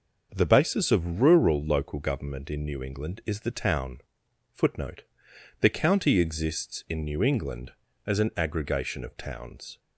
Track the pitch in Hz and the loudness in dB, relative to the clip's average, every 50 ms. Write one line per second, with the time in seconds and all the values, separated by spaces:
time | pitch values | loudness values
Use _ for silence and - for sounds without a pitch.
0 | _ _ _ _ _ _ - 92 90 76 110 123 170 - - - - - 120 92 | _ _ _ _ _ _ 0 0 4 6 6 6 6 2 -2 -2 2 2 2 2
1 | 82 87 85 95 123 151 175 170 120 85 76 73 73 76 76 71 69 - - 73 | 2 -2 0 4 6 6 6 8 6 4 2 2 2 2 2 2 0 -2 -8 -4
2 | 71 71 69 69 76 71 69 67 69 - 78 73 73 73 71 67 65 67 67 67 | -2 -2 -4 -2 -4 -6 -6 -6 -6 -6 -4 -4 -4 -4 -4 -6 -6 -8 -8 -6
3 | 73 80 95 - - - 104 104 _ 104 - - - 104 82 69 65 65 65 67 | -6 -6 -8 -6 -6 -6 -6 -4 _ -6 -6 -2 0 0 0 0 -2 -6 -10 -14
4 | - _ _ _ _ _ _ _ _ _ _ - - - - - 73 65 - - | -18 _ _ _ _ _ _ _ _ _ _ 0 0 0 0 -2 -6 -6 -6 -12
5 | - _ _ _ _ _ - - - - _ _ - 110 - - - 160 196 196 | -20 _ _ _ _ _ -20 -20 -20 -20 _ _ 2 2 2 2 2 2 2 4
6 | - 151 117 92 85 80 78 78 80 80 78 - - _ - - - _ 80 80 | 4 4 4 4 2 2 0 -2 -4 -4 -4 -6 -10 _ -14 -14 -10 _ -6 -4
7 | 76 76 73 78 101 135 147 107 80 69 60 58 62 - - _ _ _ _ _ | -4 -4 -2 0 0 0 0 0 -2 -4 -6 -8 -10 -14 -16 _ _ _ _ _
8 | _ - 104 101 107 110 _ - 82 78 - 82 73 - 78 67 64 - - 69 | _ -4 0 0 0 0 _ -4 -4 -2 -2 -4 -2 -2 -2 -2 -2 -4 -6 -8
9 | 62 60 - - - 67 62 57 60 60 53 - - - - _ _ _ _ | -8 -10 -10 -10 -10 -10 -10 -10 -12 -14 -14 -16 -18 -18 -18 _ _ _ _